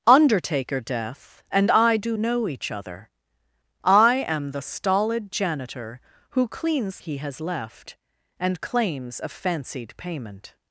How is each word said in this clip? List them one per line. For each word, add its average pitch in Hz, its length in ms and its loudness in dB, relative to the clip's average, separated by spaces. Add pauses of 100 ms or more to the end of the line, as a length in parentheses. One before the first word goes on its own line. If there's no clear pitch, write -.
Undertaker 196 720 6
Death 117 680 -6
and 196 180 4
I 226 280 6
do 226 200 -2
know 233 320 -2
each - 200 -8
other. 101 400 -10 (720)
I 220 340 6
am 151 360 -4
the 143 80 -6
stolid 208 720 -2
janitor 131 720 -4 (300)
Who 254 160 2
cleans 277 520 -2
he 147 220 -6
has 139 200 -6
left 156 600 -8 (420)
And 185 220 -2
claims 147 600 -4
a 156 60 -6
fancied 143 680 -6
payment. 117 560 -10 (160)